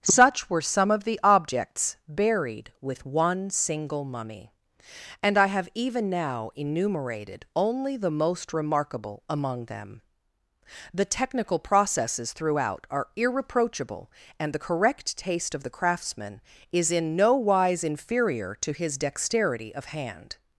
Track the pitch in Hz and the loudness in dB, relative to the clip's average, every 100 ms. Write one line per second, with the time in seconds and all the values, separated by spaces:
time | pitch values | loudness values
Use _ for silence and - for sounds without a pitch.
0 | - - 254 - - 170 - - 196 214 | 4 8 8 6 -2 -2 0 2 2 2
1 | 214 220 202 202 156 123 - - - - | 0 2 6 6 4 -4 -4 -4 -4 -6
2 | - 151 214 220 131 110 - _ 135 127 | -8 0 2 2 -2 -6 -14 _ -8 -8
3 | 135 147 170 185 196 - - 156 151 147 | -2 2 2 0 -2 -2 -2 -2 -4 -6
4 | 143 120 110 104 87 _ _ _ - - | -6 -8 -10 -12 -18 _ _ _ -20 -20
5 | - - 202 202 196 196 180 220 254 240 | -18 -2 2 4 4 2 -2 -4 -2 -2
6 | 202 175 151 120 110 - 147 160 202 170 | 0 0 -2 -4 -6 -6 -4 0 0 0
7 | 127 110 101 - - 160 208 254 269 269 | -4 -6 -10 -14 -6 0 0 0 -4 -2
8 | 190 151 160 175 - 160 151 151 147 120 | -2 2 0 0 -4 -4 0 0 0 -6
9 | 104 101 - 147 139 123 113 107 101 - | -8 -12 -6 -2 -2 -4 -8 -10 -12 -18
10 | _ _ _ _ _ _ _ - - 175 | _ _ _ _ _ _ _ -20 -10 -2
11 | 202 - 262 262 214 175 - 202 202 - | -2 0 0 -2 0 -2 4 4 4 0
12 | 113 - 117 - 160 147 117 95 - 139 | -2 -4 -6 -2 0 2 0 -4 -6 -6
13 | - - 240 254 269 247 240 - 120 90 | -4 -2 0 0 0 0 0 -2 -8 -8
14 | - - - _ 151 143 - 170 220 294 | -12 -20 -20 _ -4 -4 -2 2 2 2
15 | - - 196 170 - 143 131 - 175 175 | -8 -6 -4 -4 -2 -6 -6 0 0 0
16 | - - 104 104 _ - - 175 170 170 | -4 -8 -12 -14 _ -20 -2 0 2 2
17 | 160 165 214 269 208 190 185 180 160 147 | 0 4 4 6 4 4 4 2 -2 -4
18 | - 240 226 120 95 107 - 143 165 139 | -4 0 0 0 -6 -6 -6 -4 -4 -2
19 | 147 - - 233 196 117 110 - - 156 | -4 -4 -2 2 2 0 -6 -10 -8 -8
20 | 127 90 - - _ | -8 -10 -16 -20 _